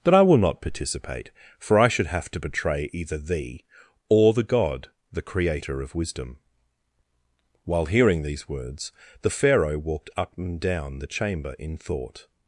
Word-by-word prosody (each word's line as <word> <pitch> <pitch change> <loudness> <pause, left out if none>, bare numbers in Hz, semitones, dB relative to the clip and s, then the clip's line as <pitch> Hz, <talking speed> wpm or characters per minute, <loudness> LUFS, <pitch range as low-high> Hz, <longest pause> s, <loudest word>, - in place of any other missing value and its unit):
But 175 +2 +7
I 195 - +10
will 175 -8 +8
not 90 -5 +1
participate, - - -6 0.3
for 105 - +4
I 115 +3 +9
should 115 - 0
have - - -5
to - - -6
betray 75 0 -3
either 85 -2 -6
thee, 75 -5 -6 0.4
or 110 +1 +8
the 120 -1 0
God, 90 - 0 0.2
the - - -6
creator 75 -6 -3
of 70 +2 -10
wisdom." 80 -7 -6 1.3
While 85 -2 -1
hearing 100 -5 +4
these 75 -1 -7
words 65 -2 -9 0.3
the - - +2
pharaoh 80 - +3
walked 80 +1 -6
up - - -5
and 85 -2 -7
down 80 -8 -3
the 70 - -9
chamber 100 -9 -4
in 80 +1 -9
thought. 65 - -9
80 Hz, 165 wpm, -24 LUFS, 75-105 Hz, 1.3 s, I